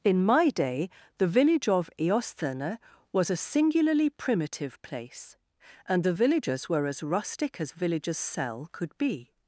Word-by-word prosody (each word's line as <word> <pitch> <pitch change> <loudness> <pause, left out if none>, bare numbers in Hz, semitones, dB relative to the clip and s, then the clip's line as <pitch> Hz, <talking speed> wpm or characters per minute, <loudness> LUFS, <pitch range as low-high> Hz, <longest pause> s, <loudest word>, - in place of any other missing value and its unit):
In 185 -2 +4
my 300 - +6
day 150 - -2 0.3
the 190 - +4
village 280 - +4
of 180 -4 +2
Eostherne 160 - -2 0.3
was 185 -3 +2
a 185 - 0
singularly 310 - +3
primitive 160 - -3
place, 125 -2 -12 0.5
and 185 -2 +2
the 185 0 +2
villagers 235 - +1
were 150 -4 +1
as 140 +2 -5
rustic 205 - -3
as 155 -4 -5
villagers 165 -2 -2
cell 130 +4 -4
could 170 -3 -8
be. 220 - -3
180 Hz, 145 wpm, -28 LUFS, 150-250 Hz, 0.5 s, my